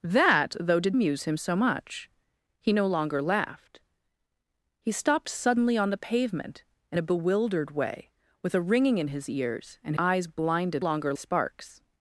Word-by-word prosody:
That 170 -4 +5
though 170 0 +3
did 195 +7 +1
amuse 155 - +1
him 155 -1 -1
so 175 +2 -2
much. 245 +6 -1 0.5
He 220 - +2
no 205 -1 +3
longer 155 -5 0
laughed; 190 +8 -2 1.0
he 225 - -2
stopped 295 +7 +1
suddenly 240 -1 +2
on 200 -1 +2
the 200 - -1
pavement 230 - -3 0.3
in 175 - 0
a 175 - +2
bewildered 180 - 0
way 145 -2 -5 0.3
with 180 +1 -3
a 185 - +4
ringing 235 +5 +3
in 150 -3 -2
his 140 0 -8
ears 125 -4 -5
and 150 - -4
eyes 180 +1 +2
blinded 165 0 -1
longer 155 -4 -1
sparks. - - -4
175 Hz, 160 wpm, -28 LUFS, 155-210 Hz, 1.0 s, That